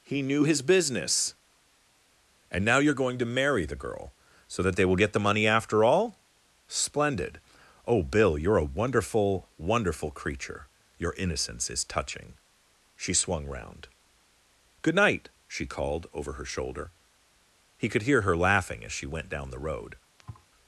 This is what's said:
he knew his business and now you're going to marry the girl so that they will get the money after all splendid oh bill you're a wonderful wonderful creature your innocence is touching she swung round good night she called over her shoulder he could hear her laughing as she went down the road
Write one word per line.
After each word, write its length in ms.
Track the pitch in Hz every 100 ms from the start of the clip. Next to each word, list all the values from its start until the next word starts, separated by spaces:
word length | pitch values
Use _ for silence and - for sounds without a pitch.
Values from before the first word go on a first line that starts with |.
he 200 | - 139
knew 220 | 135 147
his 180 | 147 147
business 720 | 131 185 156 110 - - - - _ _ _ _ _ _ _ _ _ _ _
and 160 | 90
now 140 | 104 131
you're 140 | 147
going 240 | 131 127 123
to 60 |
marry 400 | 117 127 139 123
the 100 | 73
girl 380 | 73 65 50 - _ _ _ _
so 160 | -
that 140 | 92 90
they 100 | 92
will 100 | 92
get 160 | 101
the 80 | 110
money 260 | 101 104 107
after 380 | 110 - 110
all 400 | 113 160 233 - _ _ _ _ _
splendid 760 | - - 143 147 117 69 - _ - - _ -
oh 160 | 117
bill 360 | 69 104 104 76
you're 180 | 85 104
a 80 |
wonderful 840 | 73 67 123 123 98 113 101 95 - -
wonderful 520 | 82 117 95 76 78
creature 580 | - 76 71 - - - _ _ _
your 160 | 85 -
innocence 540 | 95 78 - 58 -
is 140 | 60
touching 520 | - 80 73 - - - _ _ _ _ _ _
she 180 | -
swung 320 | 85 - 85 71
round 420 | 65 50 50 - _ _ _ _ _ _ _ _ _
good 140 | 160 165
night 340 | 202 110 - _ _
she 200 | - 71
called 400 | - 69 80 -
over 220 | - 69
her 120 | 71 71
shoulder 460 | - 65 73 - _ _ _ _ _ _ _ _ _
he 100 | 117
could 140 | -
hear 200 | 110 131
her 140 | 98 82
laughing 480 | 90 98 - 55
as 80 | 55
she 140 | - 69
went 240 | 80 -
down 200 | 76 67
the 140 | 62
road 320 | 76 64 52 - _ _ - - _ _